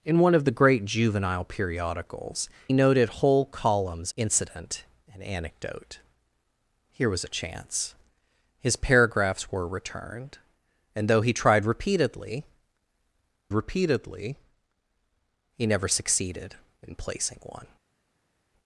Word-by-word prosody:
In 160 Hz, +2 st, +2 dB
one 175 Hz, +1 st, +6 dB
of 160 Hz, -4 st, +4 dB
the 135 Hz, -, +4 dB
great 130 Hz, -2 st, +5 dB
juvenile 100 Hz, -4 st, -1 dB
periodicals 85 Hz, -4 st, -6 dB, 0.2 s
noted 135 Hz, -2 st, +5 dB
whole 135 Hz, +1 st, +3 dB
columns 95 Hz, -8 st, -2 dB
incident 110 Hz, -4 st, -1 dB, 0.3 s
and 95 Hz, -, -18 dB
anecdote. 90 Hz, -5 st, -10 dB, 0.9 s
Here -, -, -1 dB
was -, -, -2 dB
a -, -, -11 dB
chance. -, -, -5 dB, 0.6 s
His 120 Hz, -1 st, +1 dB
paragraphs 115 Hz, -7 st, +3 dB
were 90 Hz, -3 st, -4 dB
returned, 120 Hz, +9 st, -11 dB, 0.6 s
and 105 Hz, 0 st, -3 dB
though 110 Hz, -1 st, +5 dB
he 120 Hz, +2 st, +2 dB
tried 105 Hz, -1 st, +4 dB
repeatedly 155 Hz, -, -2 dB, 1.1 s
repeatedly 110 Hz, -, -3 dB, 1.2 s
he 115 Hz, -, -3 dB
never 100 Hz, -3 st, 0 dB
succeeded 90 Hz, 0 st, 0 dB, 0.3 s
in -, -, -17 dB
placing -, -, -5 dB
one. -, -, -17 dB
110 Hz, 105 wpm, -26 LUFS, 95-130 Hz, 1.2 s, one